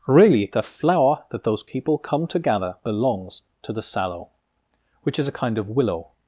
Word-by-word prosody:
Really, 135 - +7
the 110 - +1
flower 150 -3 +2
that - - -7
those 110 -1 -1
people 150 +3 -2
come 155 +3 -2
to 180 - -1
gather 95 - -1
belongs 105 -4 -2 0.2
to - - -6
the - - -6
sallow, 90 -2 -2 0.7
which - - -2
is 145 - +1
a 140 - -4
kind 115 -4 -2
of 105 0 -5
willow. 115 -10 -1
125 Hz, 180 wpm, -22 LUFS, 105-150 Hz, 0.7 s, Really